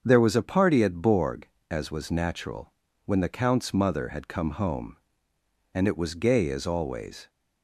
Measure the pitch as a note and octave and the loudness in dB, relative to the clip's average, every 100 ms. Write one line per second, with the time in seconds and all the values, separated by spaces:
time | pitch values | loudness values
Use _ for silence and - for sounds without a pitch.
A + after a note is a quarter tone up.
0 | A#2 B2 A2+ A2+ - F#3 F#3+ C#3 G#2 F2 | 6 6 6 2 0 2 4 4 2 2
1 | A2 G2+ C#2+ A#1 - _ _ D#2 D2 D#2 | 2 4 2 -4 -16 _ _ -6 -4 -8
2 | D2 E2 E2+ - - G#1+ - _ _ _ | -4 -2 -2 -6 -10 -12 -14 _ _ _
3 | - G2 F2 - B2 B2 - G2 G2 D2 | -2 0 0 0 0 0 0 0 0 -2
4 | B1 C#2+ - - D#2+ C#2+ G2 C2+ A#1 - | -6 -10 -8 -4 -4 -2 -4 -4 -8 -16
5 | _ _ _ _ _ _ _ F#2 G2 D#2 | _ _ _ _ _ _ _ -2 -2 0
6 | E2 D#2+ A2+ B2+ D#2 C2+ F2 E2+ C#2+ A#1+ | -6 -2 2 2 0 -4 -4 -4 -4 -8
7 | G1+ - - _ _ _ | -12 -16 -20 _ _ _